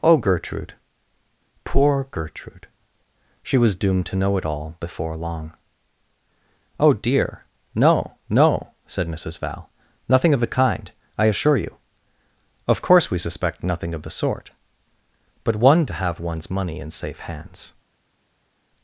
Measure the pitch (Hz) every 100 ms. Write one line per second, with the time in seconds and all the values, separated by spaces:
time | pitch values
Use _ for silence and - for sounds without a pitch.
0 | 160 156 - 85 - 85 82 - _ _
1 | _ _ _ _ _ _ - - 143 139
2 | 131 - 80 - - 92 - _ _ _
3 | _ _ _ _ - 131 117 92 98 92
4 | 87 98 95 98 85 76 76 78 80 -
5 | 82 80 82 82 78 - _ _ _ _
6 | _ _ _ _ _ _ _ - 156 117
7 | 120 131 87 - _ _ _ 107 143 143
8 | - _ _ 117 156 98 - _ - -
9 | 85 80 82 - 73 80 - _ _ _
10 | - 127 170 135 117 - 131 92 - _
11 | _ - 110 101 147 131 80 - _ _
12 | _ _ _ _ _ _ - 117 - 180
13 | - 90 85 - 87 - 90 85 87 82
14 | 80 - 143 - - _ _ _ _ _
15 | _ _ _ _ - 107 123 170 131 82
16 | 90 82 85 82 - 95 90 80 76 -
17 | 82 71 - 78 - - - _ _ _
18 | _ _ _ _ _ _ _ _